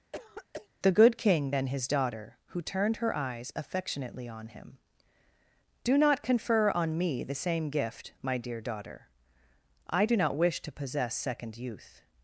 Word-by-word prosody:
The 195 - +6
good 230 +5 +9
King 160 - +2
then 135 -1 0
his 130 -1 -2
daughter, 125 -6 -2
who 175 - -5
turned 200 +6 0
her 230 -1 -1
eyes 125 -4 -4
affectionately 135 -7 -5
on 110 -1 -10
him, 110 - -17 1.1
"Do 260 +4 +4
not 290 -5 +5
confer 225 -3 +3
on 165 -1 -1
me 170 -8 -1
the 140 +1 -5
same 165 -1 -1
gift, 140 -6 -4
my 130 -1 -1
dear 120 -1 -6
daughter; 110 -2 -8 0.8
I 180 +5 +3
do 235 +1 +3
not 180 - +2
wish 170 +2 +1
to 155 - -8
possess 135 -4 -3
second 120 -3 -5
youth. 120 -4 -11
145 Hz, 155 wpm, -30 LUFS, 125-190 Hz, 1.1 s, good